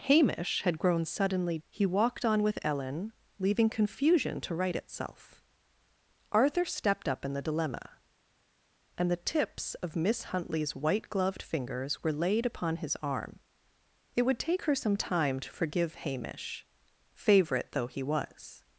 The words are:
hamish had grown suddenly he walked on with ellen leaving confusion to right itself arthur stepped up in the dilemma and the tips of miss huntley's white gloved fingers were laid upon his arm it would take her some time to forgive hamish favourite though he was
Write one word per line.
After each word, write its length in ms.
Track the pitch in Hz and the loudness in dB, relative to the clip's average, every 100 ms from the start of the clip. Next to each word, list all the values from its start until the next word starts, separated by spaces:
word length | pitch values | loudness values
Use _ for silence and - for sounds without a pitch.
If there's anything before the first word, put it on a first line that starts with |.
hamish 580 | - 302 233 - - - | 6 6 6 2 -4 0
had 160 | 185 160 | 0 2
grown 260 | 180 170 | 2 2
suddenly 540 | 165 - 196 185 175 160 _ | 0 0 0 0 0 -4 _
he 160 | - | 0
walked 400 | 196 185 240 - | 2 4 0 0
on 180 | 233 214 | 2 2
with 220 | 208 - | 2 0
ellen 460 | - 143 131 147 214 _ _ - | -2 -2 -2 -4 -6 _ _ -2
leaving 300 | 190 202 220 | 0 4 2
confusion 680 | - 208 - 285 339 143 - | 2 0 2 4 4 2 -6
to 160 | - | -4
right 200 | 165 185 | -2 -2
itself 680 | - - - - - - - _ _ _ _ _ _ _ _ _ | -4 -8 -8 -8 -8 -20 -20 _ _ _ _ _ _ _ _ _
arthur 320 | 214 277 339 | 4 4 2
stepped 460 | 349 - 208 196 - | -2 -2 -2 0 -2
up 160 | 131 | -2
in 80 | 139 | -2
the 80 | 139 | -2
dilemma 560 | 147 156 156 - - - _ _ _ _ _ _ _ _ _ - | 0 0 -2 -4 -10 -20 _ _ _ _ _ _ _ _ _ -2
and 140 | 180 | 0
the 140 | 175 | 0
tips 500 | - 320 226 - - - | 0 0 -2 -4 -10 -8
of 140 | 170 160 | -4 0
miss 280 | 175 240 | 0 0
huntley's 520 | - 185 - 160 147 135 | -4 -6 -2 -2 -2 -2
white 320 | 147 208 - | 0 0 -2
gloved 340 | 190 185 190 | -2 0 -2
fingers 600 | - 151 123 123 135 - | -6 -4 -2 -4 -4 -2
were 80 | 160 | -2
laid 340 | 151 175 220 233 | 0 0 0 -2
upon 300 | - 165 160 | -2 -2 -2
his 200 | 143 - | -4 -4
arm 380 | 143 127 - - _ _ _ _ _ _ _ | -4 -4 -6 -14 _ _ _ _ _ _ _
it 80 | - | 0
would 160 | 247 247 | 0 0
take 240 | - 370 | 0 0
her 140 | - 277 | 0 0
some 180 | 220 | 0
time 460 | 202 - 175 143 131 | 0 0 0 2 0
to 80 | - | -6
forgive 460 | - 156 175 165 | -4 -2 0 -2
hamish 680 | - 147 131 - - - - _ _ _ _ _ | -2 -6 -4 -6 -8 -10 -12 _ _ _ _ _
favourite 600 | - - 202 165 123 - | -4 4 6 6 -2 -2
though 160 | 139 120 | -4 -4
he 140 | - | -4
was 640 | 135 151 - - - - _ | -2 -2 -4 -12 -20 -20 _